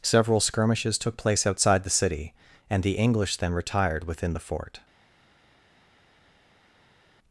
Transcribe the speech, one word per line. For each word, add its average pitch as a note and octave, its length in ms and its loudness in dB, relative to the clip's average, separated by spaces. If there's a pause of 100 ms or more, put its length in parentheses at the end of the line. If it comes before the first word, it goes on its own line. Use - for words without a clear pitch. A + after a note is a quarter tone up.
Several A2+ 380 4
skirmishes A2 580 0
took - 200 -4
place - 280 0
outside F#2+ 380 4
the F#2+ 60 -8
city, D#2+ 440 -2 (360)
and G2 140 0
the F#2+ 140 0
English A2 400 0
then F2 160 -2
retired F2 520 -2
within E2+ 280 -4
the E2 80 -6
fort. - 400 -10 (2500)